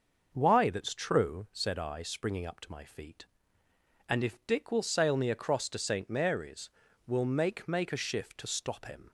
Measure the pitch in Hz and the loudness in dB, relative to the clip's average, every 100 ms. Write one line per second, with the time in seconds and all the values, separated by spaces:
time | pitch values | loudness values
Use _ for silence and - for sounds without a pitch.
0 | _ _ _ 131 156 233 175 95 - - | _ _ _ 2 6 6 6 0 -6 -8
1 | - 151 85 82 104 - 104 87 80 76 | 4 4 4 -2 -10 -4 -2 -2 -2 -4
2 | 85 - 110 98 85 - - 73 73 - | -8 -4 -2 -2 -4 -10 -14 -14 -14 -14
3 | 76 - - _ _ _ _ _ _ _ | -14 -16 -20 _ _ _ _ _ _ _
4 | - 123 120 - - 226 - 233 - - | -2 0 0 -4 0 0 2 -2 0 4
5 | 156 135 123 113 - 139 - 117 - 101 | 4 4 2 0 0 0 0 -6 -2 -2
6 | 92 117 175 127 73 - - _ _ _ | -2 -2 0 -2 -6 -12 -16 _ _ _
7 | - 123 123 135 170 - - 175 175 139 | -2 0 2 2 0 -2 -4 -2 -2 -4
8 | - 110 - - - - - - - 71 | -2 -4 -4 -12 -6 -4 -4 -6 -10 -14
9 | - | -16